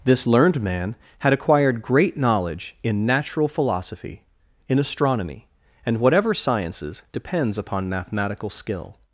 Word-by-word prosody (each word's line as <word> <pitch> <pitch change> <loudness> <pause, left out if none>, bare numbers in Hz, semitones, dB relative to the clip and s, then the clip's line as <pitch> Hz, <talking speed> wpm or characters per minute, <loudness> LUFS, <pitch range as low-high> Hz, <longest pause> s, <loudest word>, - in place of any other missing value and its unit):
This 130 -1 +4
learned 125 +9 +5
man 95 +2 -4 0.2
had 140 -1 +4
acquired 140 -3 +3
great 140 - +3
knowledge 105 - -1
in 105 -2 -1
natural 145 +5 +1
philosophy, 130 - -4 0.4
in 130 - +2
astronomy, 130 - -1 0.4
and 115 -1 0
whatever 195 - +4
sciences 95 - -3
depends 140 - -3
upon 95 -2 -4
mathematical 100 +3 -4
skill. - - -8
120 Hz, 125 wpm, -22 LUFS, 100-140 Hz, 0.4 s, learned